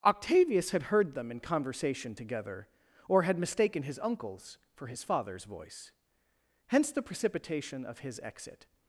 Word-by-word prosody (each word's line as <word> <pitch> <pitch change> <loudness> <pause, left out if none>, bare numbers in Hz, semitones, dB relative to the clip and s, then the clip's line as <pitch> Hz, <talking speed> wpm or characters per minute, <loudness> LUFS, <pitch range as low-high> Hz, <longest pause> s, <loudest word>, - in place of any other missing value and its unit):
Octavius 205 - +5
had 185 - +1
heard 210 -8 +3
them 120 - -6
in 120 0 -9
conversation 135 -5 -3
together, 115 -2 -8 0.4
or 190 -1 +6
had 190 0 +2
mistaken 175 -1 +1
his 140 -1 -8
uncle's 225 +1 -6 0.2
for - - -13
his - - -9
father's - - -2
voice. - - -14 0.8
Hence 285 +3 +4
the 280 - -1
precipitation 165 - -4
of 120 - -12
his 130 -6 -9
exit. - - -13
170 Hz, 150 wpm, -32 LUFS, 135-210 Hz, 0.8 s, or